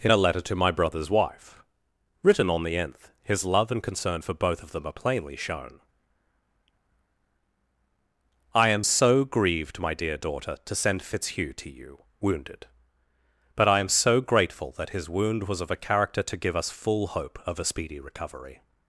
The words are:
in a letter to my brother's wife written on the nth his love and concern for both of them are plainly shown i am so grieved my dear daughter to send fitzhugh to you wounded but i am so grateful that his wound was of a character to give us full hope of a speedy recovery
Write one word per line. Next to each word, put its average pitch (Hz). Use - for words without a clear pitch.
in 110
a 113
letter 92
to 95
my 92
brother's 80
wife -
written 170
on 82
the 82
nth 82
his 101
love 98
and 117
concern 92
for 92
both 87
of -
them 76
are 73
plainly 95
shown 69
i 113
am 104
so 131
grieved 87
my 82
dear 78
daughter 73
to 101
send 95
fitzhugh -
to -
you 65
wounded 87
but 104
i 98
am 98
so 123
grateful 98
that 80
his 82
wound 101
was 92
of 82
a 90
character 104
to -
give 87
us 85
full 107
hope 73
of 87
a -
speedy 76
recovery 67